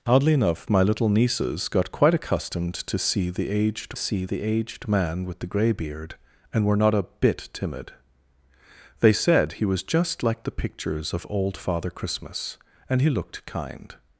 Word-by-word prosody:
Oddly 135 +6 +6
enough, 105 - +1
my 100 -3 +5
little 110 +3 +3
nieces 120 +4 +2
got - - 0
quite - - +5
accustomed 85 0 -2
to - - -3
see 90 -3 +1
the 90 - -3
aged 105 +1 -2
see 95 -3 -2
the 95 - -4
aged 110 +2 -3
man 90 -3 0
with 90 -1 -8
the - - -6
grey 105 +5 +2
beard, 80 -5 -6 0.4
and 110 -2 +2
were 105 0 +4
not 110 +1 +4
a 105 -2 +2
bit - - 0
timid. - - -7 1.1
They 110 -2 +8
said 165 +9 +4
he 110 - -2
was 95 -2 0
just 165 - 0
like 115 -1 0
the - - -4
pictures 75 0 -5
of 85 - -4
old 100 -2 -2
Father 90 0 -3
Christmas, - - -6 0.3
and 130 -1 +2
he 155 - +5
looked 135 - -4
kind. - - -9
105 Hz, 180 wpm, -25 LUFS, 90-115 Hz, 1.1 s, They